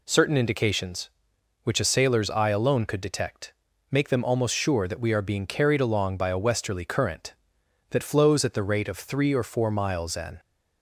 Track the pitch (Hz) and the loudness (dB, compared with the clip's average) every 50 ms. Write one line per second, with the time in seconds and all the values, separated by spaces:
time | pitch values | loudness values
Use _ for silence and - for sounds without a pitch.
0 | _ - - 160 160 - 156 135 120 110 104 - 117 107 95 - - 92 90 - | _ 2 4 4 4 4 2 0 2 0 0 0 0 0 0 -2 -6 -6 -10 -12
1 | - - _ _ _ _ _ _ _ _ _ _ _ 117 107 - 107 - - 131 | -12 -14 _ _ _ _ _ _ _ _ _ _ _ -4 -2 0 0 2 2 4
2 | 131 135 123 113 104 101 - 110 107 107 104 104 113 135 143 123 110 - - 98 | 4 4 4 2 0 0 0 0 2 2 2 2 2 2 2 0 0 -2 -4 -6
3 | 95 95 - - 98 80 _ _ - - _ _ _ _ _ _ _ _ 131 139 | -6 -8 -6 -6 -6 -6 _ _ -20 -20 _ _ _ _ _ _ _ _ 0 0
4 | 143 - 135 127 113 123 127 127 127 117 - - - 160 147 110 92 90 98 - | 2 2 0 0 2 0 0 0 0 0 -2 -2 0 2 2 2 0 -2 -4 -2
5 | 120 113 110 107 98 95 104 98 98 - - - 147 147 151 139 135 117 110 104 | 0 0 0 0 0 -2 -2 -2 -4 -4 -2 0 2 2 2 2 2 0 2 0
6 | 98 95 95 92 92 92 92 95 98 120 113 - - - 101 90 87 - - - | 0 0 -2 -2 -2 0 0 0 0 0 0 0 -4 -4 -6 -6 -6 -4 -2 0
7 | 131 95 78 - - - - _ _ _ _ _ _ _ _ _ _ _ - 123 | 0 0 -2 -8 -12 -18 -18 _ _ _ _ _ _ _ _ _ _ _ -4 -4
8 | - - - 147 147 151 151 139 - 117 - 117 101 95 104 104 104 101 95 - | -2 2 4 4 6 6 6 4 0 0 -2 -2 -2 0 0 -2 -2 -4 -8 -10
9 | - - - 139 143 143 139 127 110 - - 120 113 110 107 104 101 98 92 85 | -10 -6 -2 0 0 2 0 -2 -2 -2 -2 -2 0 0 0 0 -2 -2 -2 -4
10 | 85 85 - 85 82 85 85 85 _ _ _ _ _ _ _ _ | -4 -6 -6 -8 -8 -10 -12 -16 _ _ _ _ _ _ _ _